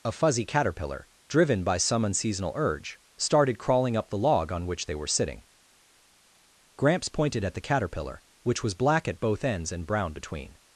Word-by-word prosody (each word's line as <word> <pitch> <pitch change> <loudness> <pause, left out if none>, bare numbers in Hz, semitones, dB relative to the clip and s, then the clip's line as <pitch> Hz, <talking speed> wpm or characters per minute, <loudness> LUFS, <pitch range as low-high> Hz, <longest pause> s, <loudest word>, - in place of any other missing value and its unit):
A 115 - -1
fuzzy 135 -5 +2
caterpillar, 90 - -2 0.2
driven 140 - +4
by 95 -1 +1
some 115 +6 +3
unseasonal 100 -2 -1
urge, - - -3 0.2
started 140 -7 +4
crawling 125 -2 +2
up 110 - -2
the 105 - -4
log 100 - +3
on 90 -1 -4
which 90 -1 -4
they - - -5
were 75 0 -7
sitting. - - 0 1.3
Gramps 155 +7 +3
pointed 145 -8 -1
at 95 -3 -3
the - - -8
caterpillar, - - -3 0.2
which 120 -1 -1
was 110 -4 -1
black 150 - +2
at - - -4
both 110 -3 -1
ends 95 - -2
and 85 -1 -7
brown 100 -3 -1
between. 70 -3 -11
110 Hz, 180 wpm, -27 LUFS, 90-130 Hz, 1.3 s, driven